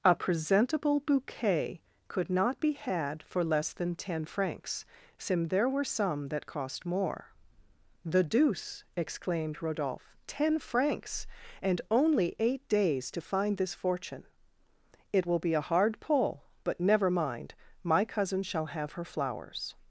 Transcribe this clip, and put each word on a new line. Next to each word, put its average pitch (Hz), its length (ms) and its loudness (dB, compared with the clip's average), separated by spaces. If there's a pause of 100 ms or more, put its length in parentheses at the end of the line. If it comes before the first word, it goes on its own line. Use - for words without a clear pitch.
A 175 120 6
presentable 214 840 2
bouquet 185 800 0 (280)
could 175 200 -2
not 185 320 0
be 302 120 2
had 156 500 -4
for - 220 -2
less 156 280 0
than 175 220 -4
ten 165 320 -4
francs; - 580 -4 (360)
sim 170 300 0
there 196 200 2
were 277 140 -2
some 151 460 -2
that 147 180 -4
cost - 400 -6
more." 180 480 -2 (680)
The 175 200 2
deuce!" 220 600 0 (140)
exclaimed 160 640 -4
Rodolphe," 156 640 -4
ten 311 320 0
francs! - 680 -2 (340)
and 180 200 0 (100)
only 254 480 4
eight 247 280 0
days 170 440 2
to 165 100 -4
find 202 360 0
this 185 180 -2
fortune! 180 500 -4 (880)
It 180 140 4
will 175 100 2
be 165 160 0
a 151 80 4
hard 196 380 2
pull, 262 460 2 (180)
but - 160 -2
never 196 320 4
mind, 139 420 -2 (300)
my 170 200 4
cousin 196 380 -2
shall 165 260 -2
have 151 260 -6
her 170 120 -8
flowers." - 680 -6 (140)